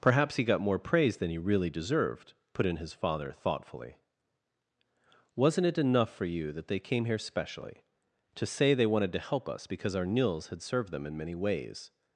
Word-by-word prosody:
"Perhaps 145 +3 +5
he 135 - +2
got 120 - +3
more 100 -2 +1
praise 155 - +3
than 90 - -2
he 85 - -4
really 90 +1 +1
deserved," 80 +1 -1 0.2
put - - +1
in 85 -3 0
his 80 0 -9
father 75 -4 -3
thoughtfully. - - -6 1.4
"Wasn't 155 +8 +4
it 170 0 0
enough 125 -6 +4
for - - -4
you 85 -3 -4
that 80 -1 -10
they 100 -2 -1
came 120 -1 -1
here 110 -2 0
specially 110 - -7 0.5
to - - -3
say 140 0 +4
they 120 -4 +4
wanted 105 -4 +2
to - - -2
help - - -3
us - - -7
because 105 -2 -4
our 90 -1 0
Nils 100 -5 +1
had 90 -2 -11
served 125 +4 -2
them 70 +1 -6
in 75 +1 -8
many 80 +2 -6
ways? 100 +3 -4
100 Hz, 195 wpm, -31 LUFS, 85-125 Hz, 1.4 s, Perhaps